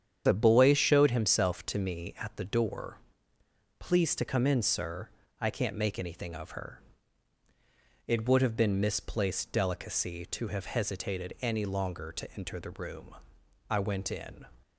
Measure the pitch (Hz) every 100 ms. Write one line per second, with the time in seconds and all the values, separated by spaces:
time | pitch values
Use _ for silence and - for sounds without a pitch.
0 | _ _ - 101 113 113 131 143 - 143
1 | 143 117 107 - 92 - - 104 95 85
2 | 85 - 107 - 104 117 113 98 95 -
3 | _ _ _ _ _ _ _ _ - 180
4 | 165 - 135 127 131 135 104 - 85 85
5 | 107 - _ _ 110 - 117 98 107 -
6 | 90 82 87 82 80 - - - - _
7 | _ _ _ _ _ _ _ _ _ _
8 | - 117 113 131 127 113 110 98 104 -
9 | - - 98 - - 107 95 87 - -
10 | 92 85 87 - 107 98 - 120 104 95
11 | - 95 90 - 120 110 101 98 92 85
12 | 80 - - - 92 90 87 90 87 80
13 | - - - - _ _ _ 104 101 98
14 | 98 90 82 - 123 - _